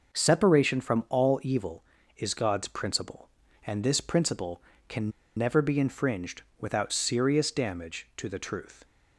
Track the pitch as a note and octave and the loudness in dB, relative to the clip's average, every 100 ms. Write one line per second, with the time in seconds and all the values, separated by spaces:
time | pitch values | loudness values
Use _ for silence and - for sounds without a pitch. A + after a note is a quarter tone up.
0 | _ - - D#3+ G3+ D3+ C3+ C3 - A2+ | _ 0 4 6 8 6 4 0 0 -2
1 | A2+ B2+ C3 C3+ C3 C3 F#2+ E2 _ _ | 2 2 4 2 0 -2 -2 -10 _ _
2 | _ - G#2 - A2 G2+ - - G#2 - | _ -8 -6 0 0 0 -4 -6 -4 -4
3 | - - - _ _ _ - G#2 A#2+ C#3 | -6 -14 -20 _ _ _ -6 -2 0 -2
4 | - E3+ D#3+ A2+ F2+ F2 _ _ _ - | 0 0 0 -4 -6 -10 _ _ _ -6
5 | G#2+ - _ A2 A#2+ D#3 D3 C#3+ C3+ - | -6 -8 _ -2 2 2 2 0 0 0
6 | C#3 G2 F2+ - - _ G#2+ G#2+ G2+ - | -2 -2 -8 -12 -20 _ -4 -2 -2 -4
7 | - A#2+ C3 D3 D3 - A2+ F2 E2+ - | -2 0 2 2 0 -2 -4 -6 -10 -12
8 | - - A2 F#2 - G2 - - - _ | -14 -12 -8 -8 -8 -8 -10 -20 -20 _
9 | _ | _